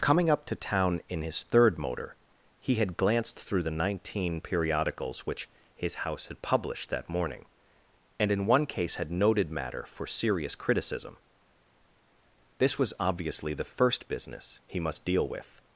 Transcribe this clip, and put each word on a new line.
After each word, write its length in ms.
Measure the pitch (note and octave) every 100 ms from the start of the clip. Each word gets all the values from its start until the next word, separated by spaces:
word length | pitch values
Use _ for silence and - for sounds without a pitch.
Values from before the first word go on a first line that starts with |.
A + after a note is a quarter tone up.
Coming 300 | - D#3+ E3
up 160 | D3+ -
to 80 |
town 460 | A2+ - G2 F#2 F2 -
in 120 | F2
his 220 | D#2+ -
third 340 | - A#2 A#2+ D#2
motor, 380 | C#2 B1 - - _ _ _ _
he 160 | -
had 220 | A2 G2+ F2
glanced 420 | G2 A#2 A2+ -
through 220 | - F#2+
the 160 | D#2+ D#2
nineteen 640 | F2+ G2 - G#2 F2+ E2
periodicals 840 | - F2 D#2+ D#2 D#2 - C2+ - -
which 200 | C#2+ - _ _
his 200 | - F2
house 300 | - D#2+ D2+
had 160 | - -
published 480 | - C3 E2+ - -
that 200 | B1+ -
morning, 360 | E2+ E2+ G#1+ - _ _ _ _ _ _ -
and 120 | G#2+
in 160 | G2+ G2
one 180 | C3
case 300 | D3+ - E2+
had 160 | - D#2+
noted 400 | F2 G#2 G#2+ E2
matter 340 | D2+ B1+ B1 -
for 200 | - -
serious 480 | - A2+ F#2 C#2+
criticism. 600 | - - A2 - B1 - - _ _ _ _ _ _ _ _ _ _ _ _ _ _
This 220 | C3+ -
was 160 | B2 -
obviously 540 | F#2 F2 D#2 - D#2
the 100 | D2
first 440 | D2+ - B2+ - -
business 520 | B1+ - A1+ - -
he 140 | _ F2+
must 260 | E2 -
deal 220 | F2 F#2 C#2+
with. 340 | - - - _